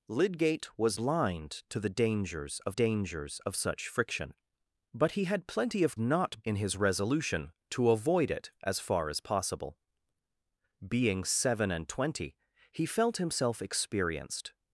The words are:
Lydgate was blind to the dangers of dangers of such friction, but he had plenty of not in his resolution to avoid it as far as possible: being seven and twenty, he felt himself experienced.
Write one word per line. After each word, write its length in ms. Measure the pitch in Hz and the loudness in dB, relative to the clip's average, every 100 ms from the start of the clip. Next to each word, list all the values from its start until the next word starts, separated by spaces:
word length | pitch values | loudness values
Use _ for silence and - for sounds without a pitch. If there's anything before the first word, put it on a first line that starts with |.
| - | -4
Lydgate 600 | 113 196 180 160 156 - - | 0 2 4 2 2 -6 0
was 220 | 113 | 2
blind 680 | 107 120 165 117 85 78 - _ | 2 0 2 2 0 -8 -12 _
to 100 | 117 | -4
the 120 | 101 | -2
dangers 720 | 95 113 107 92 82 71 - - | 2 2 2 -2 -4 -8 -6 -6
of 100 | |
dangers 680 | 98 117 107 92 82 71 - - | 0 2 2 -2 -4 -8 -6 -6
of 100 | |
such 320 | - 95 - - | -2 -4 -4 -4
friction, 460 | - 113 - 71 - _ _ _ _ _ | -2 -2 -4 -8 -10 _ _ _ _ _
but 200 | 117 160 | 0 0
he 120 | 208 | 2
had 220 | 185 202 - | 0 -2 -2
plenty 360 | - 240 214 | -2 -2 2
of 140 | 156 - | 2 2
not 440 | 117 165 175 110 | 0 2 0 -4
in 120 | 110 104 | -4 -2
his 200 | 101 95 | -2 2
resolution 760 | 101 92 104 151 - 82 73 _ _ | 2 4 2 0 0 -4 -4 _ _
to 200 | - 117 | 4 6
avoid 400 | 113 120 180 120 | 6 4 2 2
it 200 | 80 - _ | -2 -6 _
as 160 | - 95 | -4 -4
far 300 | - 92 76 | 0 0 0
as 100 | 73 | -4
possible: 560 | - 101 - 78 73 - _ _ _ _ _ _ _ _ _ _ 98 | -2 -2 0 -4 -6 -10 _ _ _ _ _ _ _ _ _ _ -4
being 380 | 123 120 95 | 2 2 2
seven 460 | 92 - 131 110 101 | 0 0 2 2 2
and 180 | 82 80 | 0 -4
twenty, 480 | - 131 - 73 _ _ _ _ | -2 -2 -2 -8 _ _ _ _
he 140 | - 160 | -4 -2
felt 320 | - 233 226 | 2 0 0
himself 440 | 170 - 123 113 | -2 0 0 -2
experienced. 920 | 98 - - 104 85 78 67 - - _ _ | -4 -4 -2 0 0 -2 -6 -10 -10 _ _